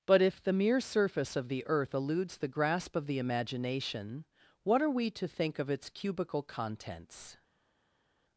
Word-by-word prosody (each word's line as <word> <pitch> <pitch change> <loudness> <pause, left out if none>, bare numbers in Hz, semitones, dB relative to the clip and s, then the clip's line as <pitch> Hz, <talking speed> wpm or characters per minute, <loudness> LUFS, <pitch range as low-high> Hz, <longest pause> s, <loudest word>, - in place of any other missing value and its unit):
But 190 0 +9
if 190 -1 +4
the 190 - +1
mere 210 +7 +5
surface 200 - +1
of 140 -4 -2
the 130 -1 -3
Earth 145 -4 +1
eludes 155 +7 -1
the 150 - -2
grasp 150 +7 0
of 165 -4 -1
the 140 -2 -1
imagination, 125 +1 -3 0.4
what 230 +7 +5
are 310 - +4
we 245 -5 +1
to 185 -1 -4
think 155 -3 -3
of 145 -1 -2
its 140 - -3
cubical 185 -7 -3
contents? 110 - -9
150 Hz, 165 wpm, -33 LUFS, 130-190 Hz, 0.4 s, But